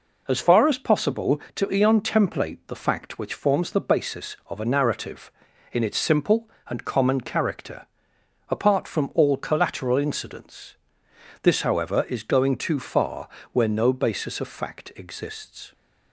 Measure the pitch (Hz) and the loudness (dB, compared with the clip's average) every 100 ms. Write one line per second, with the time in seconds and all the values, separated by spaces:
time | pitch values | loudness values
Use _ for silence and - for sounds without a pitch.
0 | _ _ - 127 - 185 302 - - 196 | _ _ -4 0 6 6 6 0 2 2
1 | - 120 98 147 - - 196 196 208 220 | 2 -2 0 0 -2 -6 -2 2 4 4
2 | - 220 196 151 82 85 - - - - | 2 2 2 0 -4 -4 -12 -4 -2 -2
3 | - - 104 - 143 147 175 196 - 147 | -6 -10 -10 -2 0 2 0 -2 2 2
4 | - 92 - - _ 95 110 139 127 104 | 2 -10 -12 -14 _ -4 0 2 2 0
5 | - - - _ _ _ _ 120 110 - | -6 -12 -18 _ _ _ _ -2 -2 -2
6 | - 151 147 226 - _ - 123 - 143 | 0 0 2 0 0 _ -10 -8 -2 2
7 | 127 135 - 165 120 - - - - _ | 2 0 -2 -4 -4 -6 -12 -14 -16 _
8 | _ _ _ _ _ - 208 196 - - | _ _ _ _ _ 0 2 0 -2 -2
9 | 139 - 147 139 - 156 175 - 127 131 | 0 2 2 2 -2 0 0 -2 0 0
10 | 147 - - 90 - - - _ _ _ | 0 -4 -8 -14 -16 -20 -20 _ _ _
11 | _ _ - - 175 160 135 90 85 104 | _ _ -20 0 0 2 0 0 0 -2
12 | - 113 - 135 135 131 - 143 - 143 | 0 -6 0 2 2 -2 -2 -4 0 0
13 | 78 69 - - - 127 113 107 120 131 | 0 -6 -12 -18 -2 0 2 2 2 2
14 | 123 101 - - - - - - - - | -2 -2 -8 -8 -10 -8 -10 -10 -18 -16
15 | 90 - 85 - - - - _ _ _ | -14 -10 -10 -12 -16 -18 -20 _ _ _
16 | _ | _